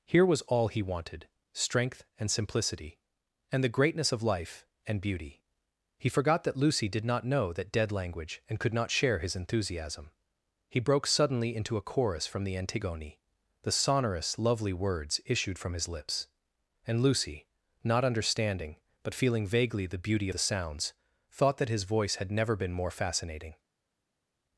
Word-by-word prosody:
Here 175 +2 +7
was 165 -7 +4
all 120 -2 +3
he 110 +1 -2
wanted, 90 -4 -7 0.3
strength 125 +1 0 0.2
and 105 -2 -3
simplicity, 100 -7 -1 0.5
and 135 0 +1
the 130 - +4
greatness 145 +4 +3
of 120 -3 -2
life, 95 -7 -2 0.2
and 110 -2 -2
beauty. 90 -8 -6 0.6
He - - +1
forgot 155 +6 +3
that - - -2
Lucy 135 -6 +3
did 110 +3 -3
not 120 -1 0
know 130 -9 +1
that 100 - -7
dead 110 -2 +2
language 85 -5 -6
and 110 - -4
could 120 - 0
not 115 0 0
share 140 -4 +3
his 95 -4 -3
enthusiasm. 90 -6 -4 0.6
He 130 - +1
broke 140 +3 +3
suddenly 120 -6 +3
into 110 0 -2
a - - -3
chorus - - 0
from 100 0 -5
the 95 -1 -3
Antigone; 95 -6 -6 0.4
the - - -3
sonorous, 115 - +2
lovely 110 -3 +1
words 85 -5 -1
issued 100 -8 0
from 95 - -5
his 85 -1 -2
lips, 85 -3 -4 0.6
and 115 +1 +1
Lucy, 115 - +2 0.4
not 115 +2 +3
understanding, 105 -9 +1 0.3
but - - -5
feeling 115 -5 +2
vaguely 115 -1 +1
the 95 +1 -7
beauty 105 +1 0
the 90 - -8
sounds, 85 -7 0 0.4
thought 140 0 +3
that - - 0
his 110 -4 0
voice 110 0 +1
had 100 +1 -6
never 110 +1 +1
been 95 -1 -3
more 90 -1 -3
fascinating. 80 -1 -4
105 Hz, 165 wpm, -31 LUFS, 90-120 Hz, 0.6 s, Here